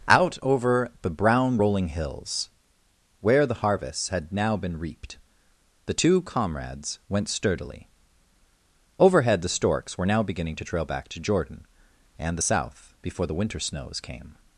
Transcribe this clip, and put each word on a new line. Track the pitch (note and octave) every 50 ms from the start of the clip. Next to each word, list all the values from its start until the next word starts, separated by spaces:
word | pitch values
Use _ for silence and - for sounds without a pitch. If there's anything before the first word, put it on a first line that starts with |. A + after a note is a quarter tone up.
| -
Out | - G2 C#3 F#3 E3+ - -
over | - C3 C3+ B2+ A#2 B2 B2 B2 B2 A#2+ - -
the | - F#2
brown, | D#2+ - G2 A2 A#2 B2+ C3 B2+ B2+
rolling | G#2+ G#2 G#2 G2+ G2 F#2 E2
hills, | D2+ E2+ D#2 C#2 B1+ - - - - - - - _ _ _ _ _ _ _ _ _ _ _ _ _ _
where | - G#2 B2+ C#3+ D3
the | B2 A2+
harvests | - - G#2 G2+ F2+ D2 C2+ - - - -
had | G2 F2+ D#2 D#2+
now | G2 G2+ G#2 A2 A2
been | F#2 F#2 F2+ E2+ D#2
reaped, | E2 D#2 - _ - - - - - _ _ _ _ _ _ _ _ _ _ _ _
the | -
two | - - - D#3+ F#3 F#3
comrades | F3 - - C3 A2 F2 D#2 C#2+ B1+ B1+ C2+ C#2+ D2+ - - - _ _
went | F#2+ G#2 G2 -
sturdily. | - - - G#2+ F2 - - B1+ A1 G#1 - _ _ _ _ _ _ _ _ _ _ _ _ _ _ _ _ _ _ _ _ _ _ -
Overhead | F3+ F#3+ F#3 E3 A#2+ A#2+ G#2+ F2
the | E2+ F2
storks | - - - G2 D#2 C2 - - - -
were | F2+
now | F#2+ G#2 A2
beginning | A2 F#2+ F2+ F2+ E2 E2 D#2
to | - -
trail | - - E2+ D#2
back | C#2+ C#2+ C2+ - -
to | - F2
Jordan | D#2+ - G#2 F#2 D2+ - C#2 - - _ _ _ - _ _ _ _ _ _ -
and | D2+ E2 E2+
the | D#2+
South | - - A2 F2+ B1+ A1+ - - - - _ _
before | - F2+ - - F2+
the | D#2 D#2+
winter | E2 G#2+ G#2+ - -
snows | - - - D2 C2 - D#2 -
came. | - - - - - - - - _ _ _